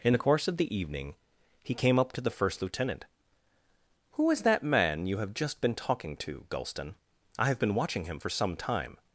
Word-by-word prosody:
In 120 0 +6
the 125 - +6
course 145 +4 +4
of 180 -3 -1
the 165 -10 0
evening 75 -7 -5 0.5
he - - -2
came 125 0 +5
up 130 0 +3
to 120 - -6
the 120 -2 0
first 100 -4 -1
lieutenant. 130 +8 -3 1.1
"Who 310 +2 +3
is 315 - +2
that 225 -2 +5
man 85 - +3
you 100 - -1
have 105 -2 -5
just 150 +2 -3
been 120 - +2
talking 105 - -3
to, - - -8
Gulston? 65 - -6 0.4
I - - +2
have 135 -3 +1
been 105 -1 +2
watching 100 -4 -1
him 80 -3 -8
for - - -6
some - - -1
time. - - -3
120 Hz, 210 wpm, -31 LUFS, 95-145 Hz, 1.1 s, In